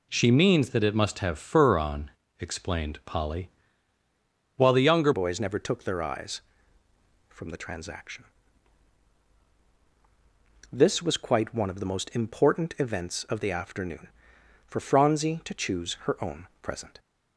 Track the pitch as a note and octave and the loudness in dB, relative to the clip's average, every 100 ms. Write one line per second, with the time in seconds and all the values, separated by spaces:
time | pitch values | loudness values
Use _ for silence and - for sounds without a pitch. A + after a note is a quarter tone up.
0 | _ - A#2+ B2+ G3 E3+ B2 A2+ G#2+ G#2+ | _ 2 4 6 6 4 2 0 0 2
1 | G#2 - F#2 D#2+ - D#3+ C#3 F2 D2+ D2 | 0 0 -4 -4 0 4 6 4 0 -4
2 | D2+ _ _ _ F2+ - - E2+ D2+ D2 | -10 _ _ _ -10 -8 -4 -4 -4 -10
3 | - E2+ D2+ E2+ F#2 _ _ _ _ _ | -8 -6 -4 -6 -10 _ _ _ _ _
4 | _ _ _ _ _ - C3 B2+ C#3 E3+ | _ _ _ _ _ 2 4 6 4 4
5 | D3 A#2 F2 F2+ G2 G2+ - B2 - F2+ | 2 2 -2 -2 -4 -4 -4 -6 -4 -4
6 | D#2 C2 - - _ _ _ _ _ _ | -4 -6 -10 -14 _ _ _ _ _ _
7 | _ _ _ - F2+ E2 - E2+ D#2 D2+ | _ _ _ -14 -12 -12 -10 -10 -10 -14
8 | - - - _ _ _ _ _ _ _ | -14 -18 -20 _ _ _ _ _ _ _
9 | _ _ _ _ _ _ _ _ _ _ | _ _ _ _ _ _ _ _ _ _
10 | _ _ _ _ _ _ _ B2 E3+ - | _ _ _ _ _ _ _ 4 4 4
11 | E3+ - - A#2 G#2+ A2+ G2 F#2 F#2+ F#2 | -2 -4 0 0 2 -2 -2 -4 -4 -4
12 | - B2 A2 - C#3+ - E3 - C3 G2+ | -4 -4 -4 2 2 2 -6 -4 -4 -4
13 | F2 - - A2 G#2 F2 F2 - F2+ D2 | -6 -10 -6 -4 -2 -4 -6 -8 -8 -8
14 | - _ _ _ _ _ _ - - C#3 | -16 _ _ _ _ _ _ -8 2 6
15 | D3 D#3 D#3 E3 - - - F2+ E2+ - | 6 4 -2 -4 -10 -8 -4 -4 -6 -6
16 | - - F2+ D2+ F#2 _ - - - - | -6 -4 -6 -8 -16 _ -10 -10 -16 -20
17 | _ _ _ | _ _ _